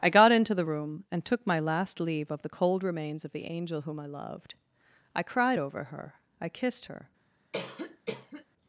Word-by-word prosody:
I 175 - +8
got 215 +5 +12
into 225 -2 +6
the 180 -2 +1
room, 150 +1 -4
and 170 -2 -3
took 245 -1 0
my 175 -4 +3
last 160 +5 -1
leave 155 -3 -2
of 150 -1 -5
the 155 - -7
cold 185 +3 +2
remains 155 -4 -4
of 155 - -12
the 150 - -7
angel 165 -2 -5
whom 150 0 -8
I 145 - -10
loved. 145 0 -11 0.6
I - - 0
cried 250 0 +3
over 140 0 -4
her. - - -13 0.3
I 165 - -4
kissed 245 +7 -3
her. - - -14
165 Hz, 185 wpm, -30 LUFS, 150-195 Hz, 0.6 s, got